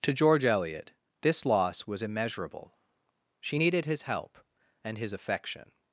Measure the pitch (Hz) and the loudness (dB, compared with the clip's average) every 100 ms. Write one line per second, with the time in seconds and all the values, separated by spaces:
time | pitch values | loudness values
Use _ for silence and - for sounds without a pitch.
0 | - 131 156 156 127 104 85 78 - _ | 0 4 4 6 4 2 0 -6 -10 _
1 | _ _ 151 165 139 104 90 90 - 101 | _ _ 0 2 2 4 4 -2 -8 -6
2 | 107 107 117 - 80 80 - _ _ _ | -4 -2 -4 -4 -8 -10 -16 _ _ _
3 | _ _ _ _ - 147 165 175 151 151 | _ _ _ _ -4 2 2 2 -2 -4
4 | - 101 - - _ _ _ _ 110 110 | -2 -4 -4 -20 _ _ _ _ -10 -6
5 | 110 98 - 95 - - - _ _ | -6 -6 -2 -4 -4 -12 -14 _ _